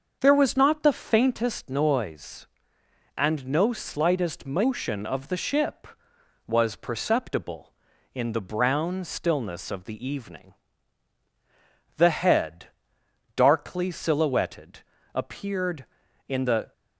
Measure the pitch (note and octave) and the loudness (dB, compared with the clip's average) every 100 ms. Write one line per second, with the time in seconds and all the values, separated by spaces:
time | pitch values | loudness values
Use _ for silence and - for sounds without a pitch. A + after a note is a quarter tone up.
0 | _ _ C#4 C#4+ C#4 C4 C#4 D#4 D4+ - | _ _ 4 6 4 4 2 4 2 2
1 | - A3 C4 - A#3 - - C3+ D3+ C3+ | 0 2 2 0 -4 -4 -4 0 2 2
2 | F#2+ D#2 - - - _ _ _ _ _ | -2 -8 -16 -18 -20 _ _ _ _ _
3 | _ - D3+ D#3 B2+ D3 A3 A#3 - D3+ | _ 0 0 0 -2 0 0 -2 -8 0
4 | E3 F3+ F3 - C3+ D3 B3+ B3+ - G2+ | 0 2 -2 -6 -6 -2 -2 -2 -6 -6
5 | G2 C3 C#3 F3+ - C#4+ D4 - - - | -4 -6 -4 -6 -2 0 -2 -6 -20 -20
6 | _ _ _ _ - A#2 A2+ - - A#2 | _ _ _ _ 0 2 2 -2 -6 -6
7 | - A#3 - B2+ F2 E2 - _ _ _ | 0 0 0 -4 -4 -10 -14 _ _ _
8 | _ C3 A#2 A2 F#2 G#2+ B2 C#3+ E3 F#3 | _ -6 -2 -4 -4 0 2 2 -2 -4
9 | E3+ - F3 D3 G#2+ F2 - F#2+ F#2+ G#2+ | -8 -4 -2 -2 -4 -8 -8 -8 -8 -8
10 | B2+ C#3+ F#2+ E2 F#2+ _ _ _ _ _ | -6 -6 -10 -18 -20 _ _ _ _ _
11 | _ _ _ _ _ _ _ _ _ - | _ _ _ _ _ _ _ _ _ 4
12 | E3+ - F#3 B2 D#2+ E2 - _ _ _ | 4 4 4 4 2 -10 -20 _ _ _
13 | _ _ _ - C3 D#3 - F3 F#3 - | _ _ _ 4 4 4 0 -4 -4 -4
14 | - D3 D#3 B2+ F#2 - D#2+ - _ _ | -2 0 2 2 -2 -8 -20 -20 _ _
15 | _ B2+ - - G3+ G3 F3+ D#3 - _ | _ -6 -6 -8 -6 -2 -4 -6 -14 _
16 | _ _ - C3 B2+ A2+ G2 _ _ | _ _ -6 -2 2 0 -2 _ _